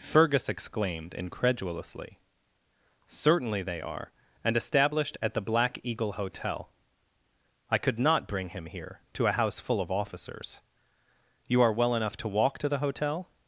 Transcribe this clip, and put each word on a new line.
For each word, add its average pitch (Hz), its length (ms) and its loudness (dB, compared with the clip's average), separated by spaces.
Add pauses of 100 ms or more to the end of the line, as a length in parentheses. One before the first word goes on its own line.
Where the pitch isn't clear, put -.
Fergus 151 480 4
exclaimed 92 640 -4
incredulously. 98 1040 -2 (880)
"Certainly 127 560 2
they 87 160 -4
are, - 320 -6 (320)
and 117 140 2
established 143 640 2
at 113 140 -2
the 110 60 0
Black 113 420 0
Eagle 110 300 -2
Hotel. 95 580 -6 (1000)
I 110 80 4
could 113 220 0
not 139 280 2
bring 95 220 -4
him 87 160 -8
here, 87 360 -12 (120)
to 117 140 2
a 101 60 4
house 113 260 0
full 117 220 0
of 90 100 -2
officers. - 680 -6 (840)
You 123 160 4
are 113 120 6
well 120 200 2
enough 113 240 -2
to - 100 -8
walk 110 320 2
to 147 100 -2
the 135 100 -2
hotel?" 147 500 -4 (180)